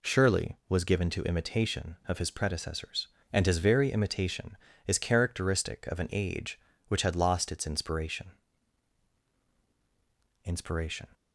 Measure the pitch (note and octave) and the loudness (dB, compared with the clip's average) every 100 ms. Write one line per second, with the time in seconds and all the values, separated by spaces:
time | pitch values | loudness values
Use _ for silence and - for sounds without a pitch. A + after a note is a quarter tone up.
0 | - - C3 F2+ D#2+ - _ F#2 F2 F2+ | 2 4 6 4 -2 -10 _ 0 4 2
1 | E2+ F2+ - E2+ - A2+ A2+ - E2 E2 | 2 0 -2 -2 -2 -2 -2 -4 -10 -12
2 | - F2 F2 - G2 E2+ - D#2+ - - | -8 -4 -4 -2 -4 -4 -6 -10 -8 -8
3 | - _ _ G2+ F#2+ E2+ G2 B2 C#3 G#2+ | -8 _ _ 2 4 6 6 6 4 0
4 | G2+ - F#2 - - - - _ - F#2+ | 0 0 -2 -4 -12 -18 -20 _ -2 -2
5 | - A#2 B2 - F#2 G2 - - - E2 | 4 4 4 0 -2 0 -2 -8 -8 -6
6 | E2+ G2+ F#2+ D#2+ - - _ _ _ G2+ | -4 -4 -4 -4 -8 -12 _ _ _ 0
7 | F#2 F2 F2 F2+ - - - D2+ - D#2+ | 0 2 2 2 -2 -6 -4 -4 -4 -4
8 | D#2+ - F#2 - _ _ _ _ _ _ | -4 -8 -12 -20 _ _ _ _ _ _
9 | _ _ _ _ _ _ _ _ _ _ | _ _ _ _ _ _ _ _ _ _
10 | _ _ _ _ F2+ F2 - E2+ D#2+ - | _ _ _ _ -6 -6 -4 -4 -4 -8
11 | - _ _ | -14 _ _